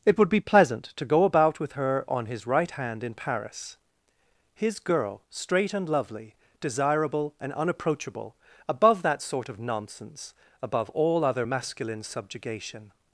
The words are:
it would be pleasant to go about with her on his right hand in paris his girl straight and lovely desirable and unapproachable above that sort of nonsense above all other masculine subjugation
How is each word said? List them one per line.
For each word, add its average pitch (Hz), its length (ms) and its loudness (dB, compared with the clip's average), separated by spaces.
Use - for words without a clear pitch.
it 208 140 6
would 208 120 6
be 208 100 4
pleasant 156 460 6
to 143 100 -8
go 151 200 6
about 156 340 4
with 151 140 -6
her 135 340 0
on 123 180 -4
his 113 220 -8
right 156 240 0
hand 117 320 -8
in 120 100 -8
paris - 640 -8
his 214 240 -4
girl 110 500 -2
straight 196 460 -2
and 196 120 -4
lovely 113 460 -4
desirable 147 800 0
and 139 140 -6
unapproachable 151 800 -4
above 190 360 4
that 151 180 0
sort 131 260 -4
of 104 120 -12
nonsense 110 760 -8
above 113 300 -2
all 165 340 2
other 127 220 0
masculine 113 580 -4
subjugation 107 880 -12